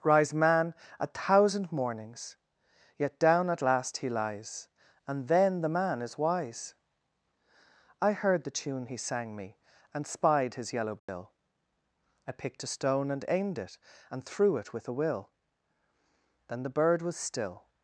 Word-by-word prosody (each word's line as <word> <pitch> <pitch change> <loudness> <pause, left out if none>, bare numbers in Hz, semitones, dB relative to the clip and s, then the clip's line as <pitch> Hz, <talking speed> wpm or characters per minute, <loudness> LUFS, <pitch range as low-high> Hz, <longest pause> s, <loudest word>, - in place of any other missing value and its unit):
Rise 150 -1 +6
man 165 +1 +4 0.3
a 140 - -2
thousand 195 +3 +4
mornings 120 -5 -5 0.6
Yet 145 -1 -3
down 170 +2 +6
at 170 -3 -1
last 130 -1 +2
he 130 - -4
lies, 110 -2 -5 0.4
And 140 -2 -5
then 185 +1 +5
the 155 - 0
man 175 -7 0
is 120 +2 -8
wise." 155 -6 -2 1.3
I 205 +1 +4
heard 190 -6 +1
the 140 - -6
tune 130 -3 -5
he 125 0 -10
sang 115 -1 -5
me, 100 0 -12 0.4
And 145 0 -5
spied 150 -8 +2
his 120 -4 -7
yellow 110 -4 -3
bill; 95 -2 -12 1.0
I - - -5
picked - - -9
a - - -8
stone 135 +1 0
and 140 -1 -4
aimed 190 +1 0
it - - -9 0.3
And 130 - -7
threw 200 +9 +2
it - - -10
with 115 +1 -8
a - - -4
will: 145 -7 -2 1.2
Then 120 +2 -7
the 135 -2 -7
bird 165 +3 +4
was 175 -1 -4
still. - - -6
145 Hz, 160 wpm, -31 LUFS, 120-170 Hz, 1.3 s, Rise